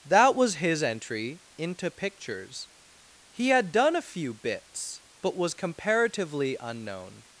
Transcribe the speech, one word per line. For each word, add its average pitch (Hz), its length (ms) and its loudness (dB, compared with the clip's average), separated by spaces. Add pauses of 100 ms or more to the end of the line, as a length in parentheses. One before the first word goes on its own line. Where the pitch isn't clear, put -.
That 214 320 8
was 247 200 2
his 160 260 0
entry 117 600 -4 (140)
into 175 340 -4
pictures. 120 760 -10 (600)
He 247 200 -2
had 247 220 4
done 277 240 4
a 339 60 0
few 147 320 -6
bits - 680 -8 (200)
but 190 160 -2
was 175 160 0
comparatively 175 1040 -2
unknown. 107 680 -10 (160)